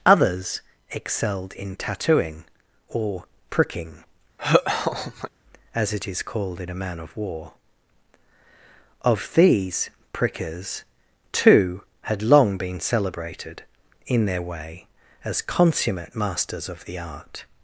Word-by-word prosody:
Others 90 0 +5 0.3
excelled 95 -2 -3
in 100 -1 -8
tattooing 90 - +1 0.4
or 105 -6 -4 0.2
pricking, 80 -2 -1 1.7
as 110 -2 0
it 105 0 -4
is 95 -1 -2
called 95 -5 -5
in 90 -1 -7
a 90 +1 -7
man 90 -3 -5
of 80 0 -13
war. 85 -7 -6 1.5
Of - - +2
these 105 - +5 0.2
prickers, 90 +4 -3 0.5
two 90 +1 +6 0.2
had 105 -1 -3
long 115 -4 +7
been 90 -1 -5
celebrated, 90 -7 -3 0.4
in 115 -4 +2
their 90 -2 -1
way, 85 0 -10 0.4
as - - 0
consummate 130 - +2
masters 105 -6 -2
of - - -10
the 90 +1 -8
art. 80 -4 -11
95 Hz, 110 wpm, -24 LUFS, 85-105 Hz, 1.7 s, long